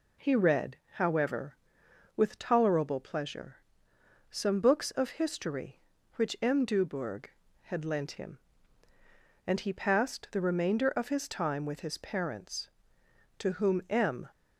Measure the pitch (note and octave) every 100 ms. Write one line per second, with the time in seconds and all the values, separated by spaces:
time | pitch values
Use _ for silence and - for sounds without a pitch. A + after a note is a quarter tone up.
0 | _ _ - B3+ F3+ C#3 C3 - _ -
1 | F3 D#3 D3 A#2+ C#3+ _ _ _ _ -
2 | _ - G#3+ - - A#3 A3+ E3+ D3 C3+
3 | - D#3 C#3+ - C3 - _ _ _ _
4 | _ _ _ - G#3 G3 A3+ D4 - -
5 | B3+ - D#4+ - F3 C#3+ C3+ - _ _
6 | _ - A3+ - A#3 C#4 B3 G3+ F#3 C#3
7 | A#2+ G2+ - _ _ _ - E3+ D#3 D3+
8 | C#3+ - - - _ _ _ _ _ _
9 | - - _ _ - F#3 G3+ F#3 - G3
10 | B3 - - G3 F3+ F3 F3 A3 C4 -
11 | A#3 C#4+ - - D#3+ C#3+ D3 D3 D3+ -
12 | - G3+ E3+ G#2+ F2+ - - _ _ _
13 | _ _ _ _ F#3+ F3+ G3+ F#3 - A#3
14 | F#3 B2 - _ _